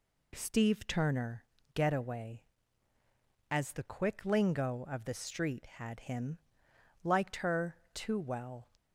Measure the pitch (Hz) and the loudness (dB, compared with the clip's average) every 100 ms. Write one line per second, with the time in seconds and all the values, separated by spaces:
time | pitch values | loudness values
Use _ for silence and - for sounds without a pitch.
0 | _ _ _ - - 226 214 214 - 175 | _ _ _ -10 0 4 6 4 0 2
1 | 156 135 117 117 _ _ _ - 151 143 | 2 2 -2 -8 _ _ _ 2 2 2
2 | 120 120 113 117 _ _ _ _ _ _ | -2 -6 -8 -12 _ _ _ _ _ _
3 | _ _ _ _ _ 147 139 - - - | _ _ _ _ _ 0 0 -6 -8 -2
4 | 190 - 196 214 196 143 131 123 127 131 | -2 0 2 4 6 4 0 -2 -4 -6
5 | 113 123 - - 165 123 - - 117 117 | -4 -6 -6 -2 -2 -2 -10 -10 -8 -8
6 | - 123 127 160 _ _ _ _ _ _ | -4 -4 -2 -6 _ _ _ _ _ _
7 | 170 185 190 - 180 165 170 - _ - | 2 2 2 -2 0 0 0 -6 _ -8
8 | - 214 139 120 123 123 117 _ _ | -2 -2 -2 -6 -6 -12 -14 _ _